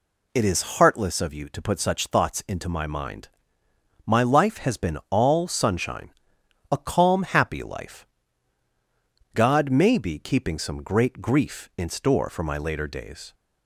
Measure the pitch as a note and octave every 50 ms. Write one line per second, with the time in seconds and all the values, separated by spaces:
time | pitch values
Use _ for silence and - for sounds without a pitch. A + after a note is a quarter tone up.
0 | _ _ _ _ _ _ _ B2+ G#2+ G2 F2 - - - - - E3+ D#3+ - B2
1 | G#2 F2+ - - F#2 D#2+ C#2+ D2 D2 - - - - - G2+ - - G2 E2+ -
2 | - - - G#2+ F2 D#2 - - - - G2+ E2+ - F2+ E2+ D#2+ D#2 D#2 D2+ D2
3 | C#2 A#1 G1+ G#1 - _ _ _ _ _ _ _ _ _ _ _ _ _ _ _
4 | _ - A2 A#2 B2 A#2+ C3 D3 F#3 A3 - - - C3 G#2+ - - F2 D#2 C#2+
5 | _ _ F#2+ G#2 A#2+ C3+ D3+ E3+ F3 F3 - - - A#2 F#2+ - - - - -
6 | - - _ _ _ _ _ _ _ _ _ _ _ _ D3 - _ - - F3
7 | F3+ F3+ F#3 F#3+ F3+ - - D#3 B2+ - - C#2 A#1 G#1 G1+ G1+ G1+ - - -
8 | - _ _ _ _ _ _ _ _ _ _ _ _ _ _ _ _ _ _ _
9 | _ _ _ _ _ _ _ A2 A2+ B2 C#3+ D3+ C#3+ C#3 C3 C3+ F3 A3+ B3+ F#3+
10 | G2 F2+ D#2 C#2+ _ - C#3 B2+ - F#2 D#2+ D2+ - - D2+ C#2+ C#2+ - F#2 A2
11 | A#2+ B2+ _ - F2+ A2 B2 D3+ - - - - - _ _ - F2 E2 - -
12 | - C3+ C#3 F2+ A1 - - - E2+ D2+ C#2+ D2 D2 D#2+ D#2+ D2 D2+ D2 C#2+ C2+
13 | A1 - D2 - - - _ _ _ _ _ _ _